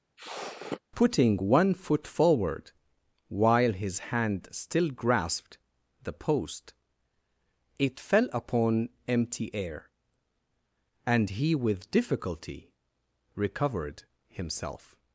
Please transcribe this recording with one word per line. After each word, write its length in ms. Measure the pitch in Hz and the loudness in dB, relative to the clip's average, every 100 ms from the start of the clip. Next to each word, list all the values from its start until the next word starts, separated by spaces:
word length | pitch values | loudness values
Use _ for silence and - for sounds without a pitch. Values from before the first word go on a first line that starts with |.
| _ _ - - - - - - _ | _ _ -14 -12 -12 -12 -10 -10 _
Putting 440 | - 240 247 120 98 | 2 4 6 4 4
one 360 | 98 135 196 | 4 4 4
foot 320 | 175 - 151 - | 2 0 -2 -2
forward 640 | - 165 143 90 71 - _ _ _ _ _ _ | 2 4 4 0 -4 -12 _ _ _ _ _ _
while 460 | 95 110 117 123 | 2 4 6 2
his 420 | 92 101 90 - | 0 -6 -6 -4
hand 320 | 120 110 98 - | -2 0 -2 -6
still 380 | - - 160 170 | -14 -4 -2 -2
grasped 680 | 127 117 120 82 - _ - _ _ _ _ | -2 0 0 0 -6 _ -20 _ _ _ _
the 80 | - | -12
post, 600 | - - 143 87 - - _ _ _ _ _ _ _ _ _ _ - | -6 -2 -2 -2 -12 -16 _ _ _ _ _ _ _ _ _ _ -4
it 180 | 139 - | -4 -4
fell 300 | - 202 247 | 2 2 2
upon 580 | 120 - 117 113 113 113 _ - | -4 -2 0 2 2 -2 _ -2
empty 460 | 120 117 - 113 | 0 0 -4 -6
air, 340 | 104 90 76 - _ _ _ _ _ _ _ _ _ _ _ - | -6 -6 -10 -16 _ _ _ _ _ _ _ _ _ _ _ 0
and 240 | 117 101 | 0 0
he 260 | 95 156 | -2 -2
with 360 | 156 120 98 - | 0 0 -2 0
difficulty 840 | 220 240 127 95 82 - 73 _ _ _ _ _ _ _ - | -2 0 -4 -4 -8 -10 -14 _ _ _ _ _ _ _ -4
recovered 640 | 101 - 143 104 76 - _ _ _ | -4 -2 -4 -2 -8 -12 _ _ _
himself. 720 | - 87 - 78 - - _ _ | -10 -8 -6 -8 -12 -18 _ _